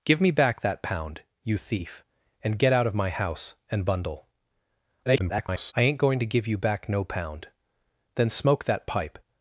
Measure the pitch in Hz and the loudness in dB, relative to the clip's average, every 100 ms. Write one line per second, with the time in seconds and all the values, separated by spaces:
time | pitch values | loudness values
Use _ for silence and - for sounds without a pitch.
0 | - 156 185 156 131 113 104 - - 90 | 2 4 4 4 2 2 -2 -2 -4 -4
1 | 78 76 _ _ 113 104 - 101 85 - | -4 -10 _ _ -4 -4 -2 -6 -6 -14
2 | _ _ _ _ - 107 131 127 117 104 | _ _ _ _ -4 2 4 4 2 0
3 | 95 - 95 76 - - _ 104 92 92 | -2 -2 -2 -2 -4 -6 _ -2 0 -2
4 | 87 73 _ _ _ _ _ _ _ _ | -4 -8 _ _ _ _ _ _ _ _
5 | - - 92 101 - 92 - - 123 143 | 0 2 2 -2 -2 -4 -2 2 2 2
6 | 139 131 113 120 110 107 107 104 - 101 | 0 0 0 0 0 -2 -2 -2 -2 -4
7 | 95 98 82 76 - _ _ _ _ _ | -2 -6 -6 -10 -16 _ _ _ _ _
8 | _ - 117 - 143 143 - 101 - 98 | _ -2 0 2 2 2 0 -4 -2 -4
9 | 78 - _ _ | -4 -10 _ _